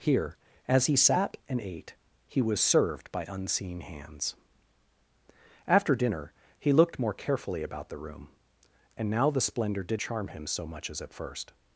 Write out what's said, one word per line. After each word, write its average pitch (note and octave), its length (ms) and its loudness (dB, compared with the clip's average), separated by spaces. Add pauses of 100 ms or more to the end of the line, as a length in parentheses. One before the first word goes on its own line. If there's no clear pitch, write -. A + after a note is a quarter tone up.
Here, F#2 340 2 (320)
as B2+ 200 4
he D3 80 2
sat E3+ 420 4 (100)
and B2 140 -2
ate, F2+ 320 -8 (340)
he - 140 0
was A2 180 2
served F#2 540 2
by F2 160 -4
unseen F#2+ 540 -6
hands. D2 560 -10 (1300)
After F3+ 260 4
dinner G2+ 380 0 (260)
he - 140 2
looked D#3+ 280 6
more A2+ 140 0
carefully F#2+ 500 -2
about D2+ 260 -8
the D#2 80 -8
room, D2 320 -10 (680)
and A2 140 -2
now A#2 200 2
the C#3 120 0
splendor G#2 420 -2
did G#2 180 -2
charm G#2+ 300 -4
him D#2 180 -10
so - 180 -4
much D#2 240 -8
as D#2 100 -10
at D2+ 140 -10
first. - 400 -10 (220)